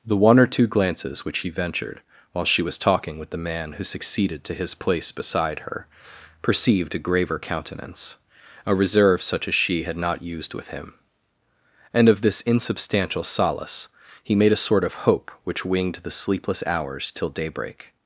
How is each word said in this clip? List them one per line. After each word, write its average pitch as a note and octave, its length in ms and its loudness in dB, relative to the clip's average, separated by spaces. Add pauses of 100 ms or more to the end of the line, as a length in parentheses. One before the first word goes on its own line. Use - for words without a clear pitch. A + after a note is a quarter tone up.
The A2 120 2
one A2+ 220 8
or B2 80 8
two A#2+ 200 2
glances F#2 560 -2
which - 160 -6
he F#2 100 -6
ventured - 520 -6 (300)
while F2 140 -4
she - 160 0
was E2+ 160 -2
talking E2 420 0
with D#2 100 -12
the - 80 -8
man E2 360 -6
who G2+ 100 -8
succeeded F#2 640 -2
to - 80 -6
his F2+ 200 -4
place - 380 -2
beside D#2+ 480 -2
her, - 280 -10 (540)
perceived G2+ 540 2
a F2 40 -4
graver F2+ 380 -2
countenance, - 800 -8 (500)
a G2 80 2
reserve F#2+ 480 4
such - 260 -2
as F2+ 80 -2
she E2+ 280 0
had E2 140 -6
not E2+ 240 -4
used E2 320 -8
with - 160 -10
him; C#2+ 240 -12 (1000)
and A#2 140 6
of G#2 140 6
this G#2+ 200 2
insubstantial G#2 840 0
solace - 640 0 (360)
he G#2+ 120 2
made G#2 160 6
a G#2 60 4
sort G2 260 2
of E2+ 100 -4
hope - 380 -2 (120)
which - 220 -6
winged F#2 380 -2
the E2+ 80 -8
sleepless - 540 -4
hours D2+ 460 -4
till - 180 -4
daybreak. C#2+ 640 -8 (120)